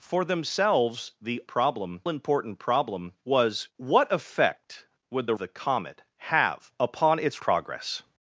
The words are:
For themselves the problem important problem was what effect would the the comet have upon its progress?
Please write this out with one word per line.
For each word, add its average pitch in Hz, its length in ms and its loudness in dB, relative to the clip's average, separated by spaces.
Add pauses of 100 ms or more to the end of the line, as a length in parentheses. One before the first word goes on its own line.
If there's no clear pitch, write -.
For 180 240 0
themselves 160 960 0
the 117 260 -4
problem 110 600 0
important 139 520 -2
problem 107 540 -2 (120)
was 120 500 0
what 160 380 2
effect - 720 -2 (240)
would 123 200 -2
the 113 120 2
the 95 80 -6
comet - 560 -4 (140)
have 127 640 0
upon 156 400 2
its - 220 -2
progress? - 640 -2 (220)